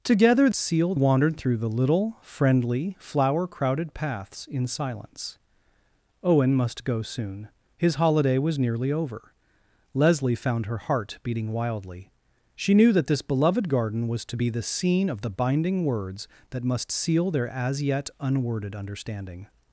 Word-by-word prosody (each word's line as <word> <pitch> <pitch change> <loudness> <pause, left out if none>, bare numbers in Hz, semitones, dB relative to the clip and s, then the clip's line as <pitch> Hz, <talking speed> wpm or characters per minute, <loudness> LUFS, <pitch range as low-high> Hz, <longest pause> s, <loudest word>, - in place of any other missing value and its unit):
Together 240 +4 +6
seal 170 +2 +1
wandered 135 +2 +3
through 125 -5 0
the 115 +1 -3
little, 155 - +1
friendly, 130 +5 +1
flower 145 +5 0
crowded 145 +1 -2
paths 115 -11 -7
in 130 -3 -3
silence. 125 -4 -7 0.9
Owen 145 -7 +5
must 120 -3 -1
go 120 -4 -1
soon. 105 -2 -8 0.3
His 170 -2 +2
holiday 155 -4 +3
was 150 +2 0
nearly 125 +2 0
over. 150 -9 -6 0.6
Leslie 140 -4 +3
found 115 -5 -2
her 115 +1 -4
heart 115 -2 -3
beating 115 -2 -4
wildly. 105 -6 -6 0.4
She 200 - +2
knew 225 +2 +8
that 175 -4 +2
this 150 -4 +1
beloved 165 - +1
garden 115 -5 -1
was 115 -2 -3
to 120 - -7
be 120 0 -1
the 115 0 -4
scene 185 - +1
of 120 - -6
the 120 - -4
binding 155 - 0
words 105 -5 -4 0.2
that 125 -1 -7
must 125 -2 -2
seal 170 +3 +1
their 120 -7 -1
as 130 +2 -3
yet 140 0 -2
unworded 120 -7 -2
understanding. 100 -2 -10
130 Hz, 150 wpm, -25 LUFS, 115-160 Hz, 0.9 s, knew